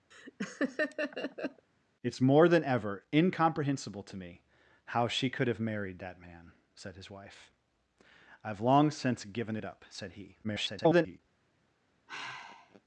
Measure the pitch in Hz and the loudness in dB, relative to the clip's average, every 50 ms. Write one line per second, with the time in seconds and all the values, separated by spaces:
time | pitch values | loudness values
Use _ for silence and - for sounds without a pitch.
0 | _ _ - - - - _ _ 196 - - - 285 262 - - 302 294 - - | _ _ -20 -20 -20 -20 _ _ -10 -10 -4 -6 -6 -4 -2 -4 -4 -4 -4 -8
1 | 294 277 - - - 269 - - 302 277 - - _ _ _ _ _ _ _ _ | -8 -8 -8 -10 -10 -10 -8 -8 -10 -10 -10 -14 _ _ _ _ _ _ _ _
2 | - 120 - - 127 131 139 151 170 175 170 165 151 143 127 120 104 104 101 95 | -6 -6 0 2 4 6 8 8 8 8 8 4 4 2 -2 0 -2 -4 -8 -8
3 | _ _ - 151 170 185 - - 160 165 156 170 143 143 139 135 - 113 95 101 | _ _ 4 4 4 4 4 2 2 2 2 0 -2 -2 -2 -4 -6 -10 -12 -12
4 | 95 - - 95 90 85 85 - _ _ _ _ _ _ _ _ _ - - 120 | -12 -12 -12 -12 -12 -12 -16 -20 _ _ _ _ _ _ _ _ _ -4 -2 0
5 | 120 117 - - 135 127 - - 135 120 110 98 113 113 107 104 101 95 92 85 | 0 0 0 -2 -2 -2 -2 -2 -2 -2 0 -2 -4 -4 -4 -6 -8 -8 -10 -12
6 | 95 92 90 92 90 87 85 85 85 82 _ _ _ _ _ - - 101 87 95 | -12 -14 -14 -16 -20 -20 -20 -20 -20 -20 _ _ _ _ _ -16 -16 -16 -16 -16
7 | 95 - 101 98 98 101 - - - _ _ _ _ _ _ _ _ _ _ _ | -18 -16 -16 -16 -18 -18 -20 -20 -20 _ _ _ _ _ _ _ _ _ _ _
8 | _ _ _ - - - - _ - 107 107 98 110 123 135 143 151 151 143 - | _ _ _ -20 -20 -20 -20 _ -8 -8 -6 -2 2 6 6 6 6 4 2 0
9 | - 131 117 - - 101 98 113 113 101 110 107 98 95 - _ - - - - | -2 -2 -2 -2 -6 -8 -6 -6 -4 -4 -6 -6 -6 -10 -14 _ -20 -18 -14 -14
10 | 107 92 - 101 95 85 - _ - 107 104 101 - - 107 87 - 165 160 175 | -14 -12 -12 -16 -18 -18 -20 _ -8 -6 -4 -4 -4 -6 -6 2 2 4 4 4
11 | 165 95 82 - _ _ _ _ _ _ _ _ _ _ _ _ _ _ _ _ | 2 0 -8 -18 _ _ _ _ _ _ _ _ _ _ _ _ _ _ _ _
12 | _ _ - - - - - - - - - - - _ _ 98 _ | _ _ -14 -12 -12 -12 -14 -14 -16 -18 -20 -20 -20 _ _ -20 _